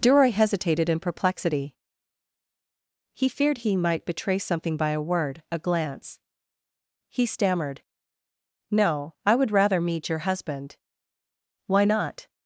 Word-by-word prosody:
Duroy 265 +1 +7
hesitated 190 -7 +2
in 165 -1 +2
perplexity; 170 -5 -2 1.4
he 260 - +1
feared 290 +1 +1
he 215 -4 0
might 170 -2 0
betray 190 +3 -2
something 165 -4 -2
by 155 0 0
a 150 0 -1
word, 160 -2 -2
a 170 - -2
glance. 160 -4 -3 0.9
He 245 -1 0
stammered: 175 -10 -1 0.9
"No, 165 -8 +1
I 215 - +7
would 265 -3 +1
rather 200 -2 +4
meet 170 -2 -2
your 160 +1 -3
husband." 150 -7 -4 0.9
"Why 200 +1 +4
not? 215 - -1
175 Hz, 125 wpm, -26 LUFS, 160-210 Hz, 1.4 s, Duroy